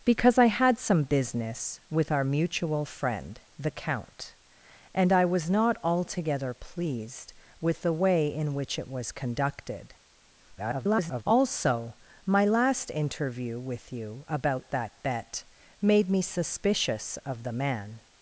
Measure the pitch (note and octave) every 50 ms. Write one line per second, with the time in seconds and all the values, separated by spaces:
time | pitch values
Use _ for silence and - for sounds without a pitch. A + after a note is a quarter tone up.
0 | _ A#3+ A#3 - - B3 A#3+ B3+ A#3+ A#3 G3+ - C4 B3+ B3 - - - G3 D#3+
1 | C#3+ C3+ D3 C#3 B2+ A#2 - A#2+ A2+ A2+ A2+ - - - - - _ _ D#3 D#3+
2 | D3+ - D#3 C#3 C3+ C3+ C#3 D3 E3 F3 - - F3 D#3 D3+ D3 D3 - - -
3 | - B2+ A2+ F#2 C2+ D#2 A2 - _ _ _ - C3+ D3+ - - - D#3+ C#3 A2
4 | - - _ - - - - _ _ _ _ _ - - - - - - - F#3+
5 | F#3 F3+ F#3+ F#3 F3+ F3 F3+ F3+ D#3 E3 F#3+ G#3+ A3+ A#3 A3 - - E3 E3+ F3
6 | F3+ - - F#3 D#3 D#3 C#3+ C3+ C3+ B2+ A#2+ _ - - - F3 F3 D#3+ C3+ A#2
7 | A2 B2+ - - - - - - - - - - D#3+ E3 D#3+ - - F3 D#3+ D#3+
8 | F#3+ F#3+ F#3 E3 D3+ D3 - D3+ D3+ D3 C#3+ C#3+ C#3 - - - - - C3+ B2+
9 | A#2 - - - C#3 B2 A#2 C#3+ C#3 C#3+ - - _ - G#2+ - - - - _
10 | _ _ _ _ _ _ _ _ _ _ - - G2+ A2+ B2 C3+ A#2+ G3 G#3+ A3
11 | E3 D#3+ - A#2+ - - A3 B3+ C4+ B3+ - - - D3 A#2+ A#2 A#2 A#2 - _
12 | - - - - - F#3+ G3 G3 G#3 G#3 A3 A#3 B3 C4+ C4 - - - - D3+
13 | D3+ C#3 - - D3+ C3 A#2+ B2 B2 A#2 A#2 A#2+ B2+ C3 B2 A#2 - - C3 A#2+
14 | A2 G#2+ A2 B2+ C#3+ - D3+ C#3 B2+ D3 C3 C3 - _ - C3 A#2 G#2 _ _
15 | - C#3 B2 A#2 - _ - - - - _ _ - - - _ - G3+ G#3 G#3
16 | G#3 F3+ F#3+ F#3+ F3+ - - F3 E3+ - - - - G3+ G#3 - - - A2 G#2+
17 | - - - - _ C3+ C3 A#2 A#2 B2 A2+ A#2+ C#3 C#3+ B2+ G#2+ G2+ G#2 A2+ A2+
18 | _ _ _ _